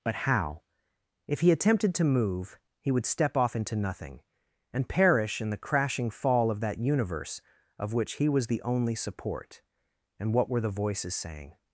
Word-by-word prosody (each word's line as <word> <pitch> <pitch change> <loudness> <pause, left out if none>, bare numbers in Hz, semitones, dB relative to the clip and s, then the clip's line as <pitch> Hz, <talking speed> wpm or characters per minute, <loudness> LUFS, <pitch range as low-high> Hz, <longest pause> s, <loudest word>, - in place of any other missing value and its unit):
But - - -1
how? 75 +2 0 0.7
If 145 +2 -2
he 175 0 +8
attempted 205 +3 +4
to 170 - +2
move 105 - 0 0.2
he 135 - 0
would 125 -2 +1
step 150 -3 +1
off 125 -3 +2
into 110 0 -3
nothing, 95 - -5 0.5
and 130 +1 -2
perish 155 - +4
in 110 - -3
the 105 - -4
crashing 135 -5 0
fall 120 0 +2
of 105 0 -3
that 110 -1 -3
universe 115 - -2 0.4
of 105 +1 -5
which 115 -2 -1
he 145 - +1
was 135 -5 +2
the 115 -2 -2
only 120 -1 0
support. - - -7 0.6
And 110 +3 -2
what 125 0 +3
were 120 -2 0
the 110 - -1
voices 100 -2 -3
saying? 75 -6 -7
115 Hz, 180 wpm, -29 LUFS, 105-135 Hz, 0.7 s, he